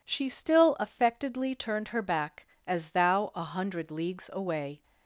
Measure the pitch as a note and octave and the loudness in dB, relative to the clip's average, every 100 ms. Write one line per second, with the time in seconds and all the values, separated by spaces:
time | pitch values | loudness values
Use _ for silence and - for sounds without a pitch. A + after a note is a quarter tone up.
0 | - - C4+ - - D#4+ E4 - B3 - | -6 -4 -4 -4 4 6 6 4 -6 2
1 | A#3 A#3 C#4 B3+ C4 C4 - G#3+ G#3+ A#3 | 2 2 -6 -2 -4 -4 -4 -4 -2 -4
2 | F#3+ E3 D3+ - _ _ - F3 D#3 F3+ | -2 -2 -2 -8 _ _ -4 -4 0 2
3 | F3 G3 G#3+ F#3 D#3+ E3+ F#3+ F3 D#3 D#3 | 4 2 -2 -6 -6 -4 -4 -4 -6 -4
4 | E3+ F#3 - F#3+ F#3 D#3 C#3+ D3 _ _ | -4 -6 -8 -6 -4 -4 -4 -10 _ _